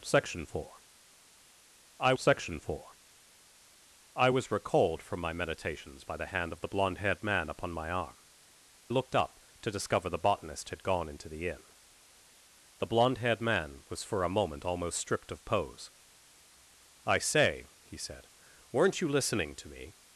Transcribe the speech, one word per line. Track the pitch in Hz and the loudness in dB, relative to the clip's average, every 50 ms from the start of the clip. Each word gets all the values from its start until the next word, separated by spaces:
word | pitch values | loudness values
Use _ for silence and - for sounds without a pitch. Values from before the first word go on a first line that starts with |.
| - | 0
Section | - - 139 - - - 87 76 | 4 4 4 4 2 -8 -8 -8
four | - - 82 - - - - - - - - - - - - - - - - - - - - - - - - - - - - | -4 -4 -6 -6 -6 -14 -20 -20 -20 -20 -20 -20 -20 -20 -20 -20 -20 -20 -20 -20 -20 -20 -20 -20 -20 -20 -20 -20 -20 -8 2
I | 131 127 131 | 4 4 4
section | - - 147 135 - - - 85 71 | 6 6 4 4 4 2 -8 -8 -6
four | - - 80 - - - - - - - - - - - - - - - - - - - - - - - - - - - - | -4 -4 -6 -6 -6 -16 -20 -20 -20 -20 -20 -20 -20 -20 -20 -20 -20 -20 -20 -20 -20 -20 -20 -20 -20 -20 -20 -20 -20 -10 2
I | - 127 131 | 4 4 6
was | 131 131 117 - | 6 4 2 0
recalled | 107 98 - - - 156 110 87 80 78 | -2 -2 0 2 4 4 6 4 2 -2
from | - - 107 90 | -6 -8 -6 -4
my | 85 82 | -4 -4
meditations | 82 85 87 80 78 - - 90 76 - - 76 67 67 | -2 -2 -2 -2 -4 -4 -4 -6 -6 -6 -10 -16 -16 -14
by | - - 82 | -10 -10 -6
the | 76 80 | -6 -6
hand | - 98 90 87 85 | -4 -2 -2 -2 -2
of | 85 - | -4 -8
the | - 85 | -8 -4
blond | - 98 98 95 90 90 | 0 2 2 2 0 0
haired | 101 101 90 - | 0 0 0 0
man | - 104 101 92 80 78 | 0 0 0 0 0 -2
upon | 78 - - 87 | -6 -6 -6 -6
my | 85 82 80 80 | -6 -4 -4 -2
arm. | 87 92 82 64 60 - - - - - - - - - - - - - - - | -2 -2 -4 -4 -10 -20 -20 -20 -20 -20 -20 -20 -20 -20 -20 -20 -20 -20 -8 -2
looked | 120 131 127 - - | -2 -2 -2 0 0
up | 127 82 - - - - - - - | 0 0 0 -4 -20 -20 -20 -20 -8
to | - 117 | -6 -4
discover | 98 98 - - 110 101 85 87 | -4 -4 0 2 0 2 2 0
the | 82 82 | -4 2
botanist | 82 101 101 - - 78 71 - - - | 4 2 2 2 -2 -10 -10 -10 -10 -10
had | - - | -12 -6
gone | - 98 95 87 82 78 | 0 0 0 0 0 -4
into | 73 73 - 82 | -8 -12 -12 -12
the | 78 78 85 90 | -10 -6 -6 -6
inn. | 76 - - - - - - - - - - - - - - - - - - - - - - - - - | -6 -6 -14 -20 -20 -20 -20 -20 -20 -20 -20 -20 -20 -20 -20 -20 -20 -20 -20 -20 -20 -20 -20 -20 -8 -8
The | - | -6
blond | 95 113 113 120 127 131 107 | 0 4 4 4 4 2 0
haired | 117 120 113 104 | 0 0 0 0
man | 117 113 110 92 78 73 69 71 - - | 0 0 0 0 -2 -4 -10 -16 -12 -12
was | 90 - | -10 -10
for | - - 113 98 90 | -6 -4 0 0 0
a | 87 | 2
moment | 95 107 101 82 73 73 82 | 2 2 0 0 -2 -4 -4
almost | 90 90 90 87 85 - - | -4 -2 -2 -2 -4 -4 -6
stripped | - - 117 - - - | -4 -4 -4 -4 -4 -10
of | 87 - - | -12 -12 -4
pose. | - 117 98 78 65 62 - - - - - - - - - - - - - - - - - - - - - - - - - - | -2 0 0 0 -4 -10 -16 -18 -18 -18 -20 -20 -20 -20 -20 -20 -20 -20 -20 -20 -20 -20 -20 -20 -20 -20 -20 -20 -20 -20 -8 0
"I | 113 101 | 2 2
say," | 90 - - - 156 135 98 73 64 71 - - - | 2 2 2 4 4 4 4 2 -2 -10 -16 -20 -20
he | - - - | -18 -16 -12
said. | - - - 71 67 - - - - - - - - - - | -10 -10 -10 -12 -14 -16 -20 -20 -20 -20 -20 -20 -20 -16 -2
"Weren't | - 127 170 190 185 - | 2 4 4 4 4 2
you | 185 147 | 0 2
listening | 143 139 - - 135 104 82 73 71 | 2 2 2 2 2 0 0 -2 -4
to | - - 78 | -12 -14 -14
me?" | 67 65 64 78 - - - - - | -12 -12 -14 -14 -16 -20 -20 -20 -20